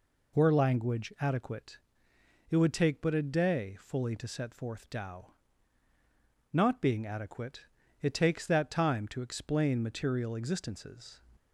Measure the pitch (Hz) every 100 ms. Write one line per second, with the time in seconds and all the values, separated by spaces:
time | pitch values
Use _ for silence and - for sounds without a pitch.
0 | _ _ _ 143 156 151 131 123 117 117
1 | 110 - 143 131 - 110 - - _ _
2 | _ _ _ _ _ 160 165 - 165 139
3 | 160 156 143 160 180 160 98 95 - 135
4 | 123 110 120 - 120 - 123 113 - 120
5 | 98 90 98 _ _ _ _ _ _ _
6 | _ _ _ _ _ 151 226 254 143 110
7 | 110 107 104 - 120 - - _ _ _
8 | 147 - 170 160 - 160 151 - 160 117
9 | 104 127 123 - - 151 147 123 113 -
10 | 143 127 117 113 120 180 - 95 98 120
11 | - - - _ _